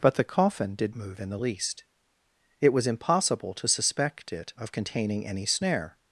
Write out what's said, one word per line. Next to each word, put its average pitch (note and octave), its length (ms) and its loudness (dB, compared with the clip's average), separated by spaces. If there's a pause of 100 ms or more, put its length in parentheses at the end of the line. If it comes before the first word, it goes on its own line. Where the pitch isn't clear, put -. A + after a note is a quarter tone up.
But C3+ 140 6
the B2+ 80 2
coffin A#2 520 0
did A2 200 -2
move G2 240 -8
in F#2+ 100 -6
the G2+ 80 -4
least; A2 500 -4 (760)
it C#3+ 120 8
was B2+ 140 2
impossible A#2+ 680 0
to - 120 -4
suspect - 680 0
it E2+ 240 -8
of A2 140 -8
containing G#2 560 -2
any G2 200 -4
snare. B2+ 520 -2 (120)